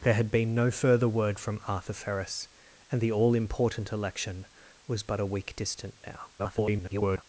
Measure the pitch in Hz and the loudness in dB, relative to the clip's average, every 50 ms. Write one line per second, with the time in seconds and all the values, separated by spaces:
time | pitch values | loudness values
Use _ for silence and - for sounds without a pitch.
0 | - 127 110 110 117 107 - 113 113 113 113 120 120 123 117 - - 131 123 117 | 2 2 2 2 2 2 2 2 2 2 2 2 2 2 2 2 4 4 6 6
1 | 123 117 107 117 107 104 101 - - - 104 107 - - 101 90 - - 101 - | 4 2 4 2 2 2 0 -2 -4 -6 -6 -4 -4 -4 -4 -4 -4 -6 -10 -8
2 | - 107 101 98 95 - - - - - - - - - - - - - - 120 | -4 -4 -4 -4 -4 -6 -8 -10 -10 -12 -16 -20 -20 -20 -20 -20 -8 -4 -2 0
3 | 113 113 110 104 113 120 120 117 113 104 - - 123 113 - - 104 - 113 104 | 0 2 4 4 6 6 6 4 2 0 0 0 0 0 0 -2 -6 -4 -4 -4
4 | 101 95 - - - 107 92 92 95 - - - - - - - - - 123 104 | -4 -4 -4 -6 -8 -8 -8 -10 -12 -14 -20 -20 -20 -20 -20 -18 -6 -4 -4 -4
5 | - - 104 104 101 98 101 98 98 - - - 107 - - - - 98 - - | -2 -2 -2 -2 0 -2 -2 -4 -4 -6 -8 -6 -6 -6 -6 -8 -10 -14 -14 -14
6 | - - 90 - - - - - - 95 - - 107 107 104 98 90 92 95 104 | -18 -16 -14 -14 -16 -16 -8 -6 -6 -2 0 0 2 2 0 0 -2 -4 -2 0
7 | 104 98 95 - - | 0 0 0 0 -2